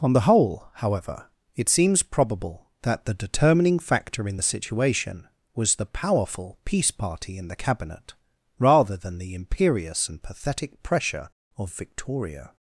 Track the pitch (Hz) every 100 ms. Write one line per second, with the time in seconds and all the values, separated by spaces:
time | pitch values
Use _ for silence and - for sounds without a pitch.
0 | 135 127 120 220 113 82 - - 110 101
1 | - - - _ _ - 110 - 185 190
2 | - - 120 98 95 85 _ _ 127 113
3 | - 95 98 - 151 165 175 175 - 120
4 | - - 101 95 - 104 - 110 135 117
5 | - 90 - _ _ - 110 - 127 -
6 | 185 175 95 - 92 - - 196 - -
7 | 104 82 - 95 87 87 - 123 78 82
8 | - _ _ _ _ _ 123 151 101 95
9 | 95 87 92 90 92 - 185 117 80 80
10 | - 78 - - 143 139 147 _ - 170
11 | - 76 69 _ _ - 92 - 87 -
12 | - 135 90 71 - _ _